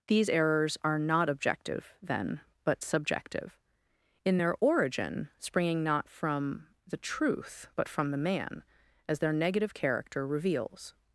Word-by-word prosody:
These 215 -1 +5
errors 155 -1 +4
are 155 0 +2
not 160 +1 +3
objective, 140 -1 -2
then, - - -3 0.2
but - - +1
subjective, - - -2 0.7
in 190 -1 +5
their 170 0 +3
origin, 325 +4 +2
springing 170 -3 +1
not 150 -1 +1
from 145 -3 -3 0.2
the - - -6
truth - - -2
but - - 0
from 150 -2 -1
the 140 - -2
man, 180 +3 -2 0.4
as 155 -2 0
their 155 -1 +2
negative 190 +7 +1
character 135 0 -1
reveals. 150 +5 -2
155 Hz, 135 wpm, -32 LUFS, 150-175 Hz, 0.7 s, These